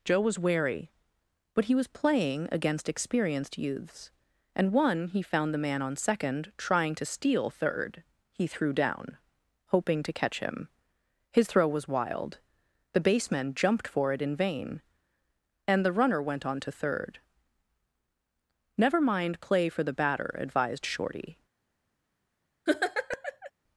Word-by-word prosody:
Joe 180 +2 +4
was 210 -2 +1
wary, 165 -2 +1 0.6
but 225 - +3
he 255 - +4
was 260 -1 +2
playing 175 - +1
against 155 -3 -1
experienced 155 - -1
youths, 140 -1 -7 0.4
and 190 +2 +2
one 240 - +3
he 200 +2 -1
found 155 -3 0
the 150 - -1
man 140 -2 -1
on 135 0 -3
second 155 -3 -1
trying 165 -4 +2
to 145 - -5
steal 280 - +1
third - - -3 0.3
he 180 - -1
threw 155 -2 -1
down, - - -1 0.5
hoping 170 -4 +2
to 160 +2 -5
catch - - -1
him. - - -6 0.6
His 235 -4 +6
throw 185 -5 +5
was 150 -2 -2
wild, 130 -4 -3 0.5
the 185 - +4
baseman 165 - +2
jumped 195 +10 +2
for 135 -1 +1
it 135 - -4
in 145 0 -1
vain, 190 +4 -2 0.9
and 190 -1 +4
the 185 - +5
runner 240 - +3
went 145 -1 -4
on 135 +1 -3
to - - -6
third. - - -4 1.6
"Never 270 +10 +5
mind 180 -10 +1
play 180 -4 +3
for 165 -1 -2
the 145 - -2
batter," 140 0 0
advised - - -1
Shorty. - - -5
170 Hz, 140 wpm, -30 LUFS, 145-205 Hz, 1.6 s, His